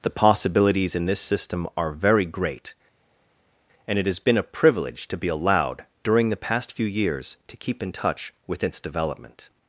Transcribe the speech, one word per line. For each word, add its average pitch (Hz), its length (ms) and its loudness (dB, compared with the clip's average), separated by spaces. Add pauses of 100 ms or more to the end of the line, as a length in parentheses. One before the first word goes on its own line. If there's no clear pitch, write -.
The - 60 -2
possibilities 101 840 4
in 85 100 0
this 98 140 0
system 90 480 -2 (100)
are 82 140 -2
very 98 340 4
great, 82 480 -6 (1120)
and 104 140 0
it 95 80 0
has 92 100 -2
been 117 200 2
a 98 60 0
privilege 90 680 2
to 98 80 -4
be 87 100 -4
allowed 80 560 0 (180)
during 113 280 2
the 104 120 -4
past 120 300 -6
few 110 160 -4
years 95 500 -4 (100)
to - 80 -16
keep - 280 -6
in 92 80 -6
touch - 440 -6 (140)
with 87 160 -4
its 90 160 -4
development. 78 720 -6 (180)